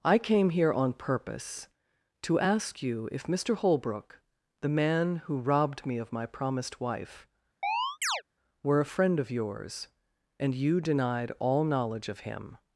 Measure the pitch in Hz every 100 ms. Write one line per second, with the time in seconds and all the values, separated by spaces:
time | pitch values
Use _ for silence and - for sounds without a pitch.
0 | - 220 226 214 190 170 160 131 131 123
1 | - 131 - 110 - - - _ _ _
2 | _ _ - 160 185 214 - - 131 117
3 | 113 135 - 185 - 214 196 151 120 107
4 | - - _ _ _ _ 147 151 151 165
5 | 175 170 - 139 123 143 147 139 135 120
6 | 113 113 113 - 135 131 123 - 123 113
7 | - - - _ _ _ 807 960 1017 1077
8 | - 622 - _ _ _ 143 143 143 -
9 | 185 165 120 120 107 104 - - - _
10 | _ _ _ _ 139 131 143 175 160 143
11 | 123 120 120 - 127 139 156 135 117 113
12 | 107 101 110 104 98 113 _